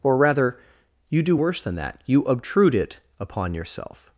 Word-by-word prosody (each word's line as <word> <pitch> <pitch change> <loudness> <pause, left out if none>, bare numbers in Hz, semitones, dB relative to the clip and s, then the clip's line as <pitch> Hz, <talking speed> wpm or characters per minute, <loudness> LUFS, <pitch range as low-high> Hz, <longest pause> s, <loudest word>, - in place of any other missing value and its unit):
Or 135 -2 +4
rather, 140 -3 +3 0.5
you 155 +2 +2
do 170 +1 +2
worse 165 +2 0
than 90 - -6
that, 80 - -8
you 140 +2 +4
obtrude 155 +8 +3
it - - -3 0.2
upon 90 -2 -6
yourself. 80 0 -11
140 Hz, 170 wpm, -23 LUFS, 125-160 Hz, 0.5 s, Or